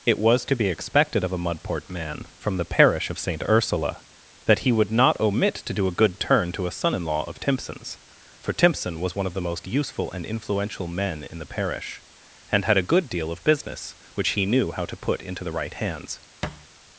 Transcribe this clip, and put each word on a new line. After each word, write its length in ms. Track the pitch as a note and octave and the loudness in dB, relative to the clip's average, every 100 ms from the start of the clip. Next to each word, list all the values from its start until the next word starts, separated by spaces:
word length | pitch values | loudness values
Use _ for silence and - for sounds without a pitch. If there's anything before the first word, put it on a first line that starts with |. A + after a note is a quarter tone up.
It 140 | - G#2+ | 2 4
was 280 | A2 B2 | 4 4
to 100 | - | 2
be 120 | B2 G2+ | 0 2
expected 560 | E2 - C#3+ D#3 G#2+ | 0 0 2 2 0
of 80 | F2 | 0
a 60 | F2+ | -2
Mudport 500 | F2 D#2+ - D#2+ - | -2 -4 -4 -4 -4
man, 360 | F2 D#2 D2 - - | -8 -6 -8 -12 -6
from 180 | - F#2 | -2 -2
the 80 | |
parish 460 | E2+ - C#3+ D#2+ - | 0 4 6 4 -4
of 80 | E2 | -4
Saint 260 | - D#2+ | -4 -4
Ursula, 540 | - A2 - E2 D2+ - - - - - - | 4 4 4 -2 -2 -6 -18 -20 -20 -6 2
that 140 | G#2 | 4
he 120 | B2 | 4
would 180 | A2+ G2+ | 4 4
not 300 | A2 C3 - | 6 4 4
omit 340 | G#2+ G2+ F#3+ - | 2 4 0 -2
to 180 | - | -6
do 140 | G2+ F#2+ | 0 0
a 100 | F2 | 4
good 240 | G#2+ F#2 | 2 2
turn 320 | - B2+ F2 | 2 2 2
to 120 | F#2 F2+ | -2 -4
a 60 | |
son 240 | - E3+ | -2 -2
in 100 | G#2 | -2
law 200 | E2 D2+ | -2 -2
of 160 | C#2 - | -2 -4
Timpson's, 580 | - C3 - - - - - - - - | -2 -2 -4 -12 -12 -16 -20 -20 -20 -8
for 120 | - | -6
Timpson 480 | - F3 - - E2 | 2 2 2 -6 -2
was 160 | F2+ G2+ | -2 -2
one 100 | F#2+ | -4
of 80 | |
the 80 | F#2 | -2
most 240 | F2 E2+ F#2+ | -4 -4 -2
useful 460 | B2 C#3+ - F2 | -4 -2 -4 -4
and 120 | F2+ | -4
influential 640 | E2 A2 - G2+ G2+ - F2 | -6 -8 -2 -2 -2 -6 -6
men 380 | F2 G2 D#2 D2+ | -2 -2 -4 -8
in 80 | E2+ | -10
the 60 | D#2+ | -8
parish, 580 | - F#2+ D2 - - - - - - - | -4 -4 -4 -8 -14 -18 -20 -20 -20 0
and 120 | G2+ | 0
had 140 | G2 G2 | 4 2
a 40 | |
good 280 | F2+ F3 D3+ | 4 0 2
deal 220 | F2 D#2+ | -4 -4
of 100 | E2+ | -2
business, 540 | - D3+ - B1+ - - - | 2 2 -2 -10 -14 -18 -10
which 160 | - - | -2 -2
he 160 | G#2 G2 | 0 2
knew 240 | B2+ F2+ | 2 2
how 160 | F2 F2 | -2 -6
to 100 | F2+ | -4
put 240 | - F#2+ | -2 -2
into 220 | F#2 F#2 | -4 -6
the 100 | F2 | -4
right 220 | D#2+ D2 | -4 -6
hands. 460 | - G#2 D#2 - - - - - - - - - | -4 -4 -4 -8 -14 -16 -8 -8 -8 -20 -20 -20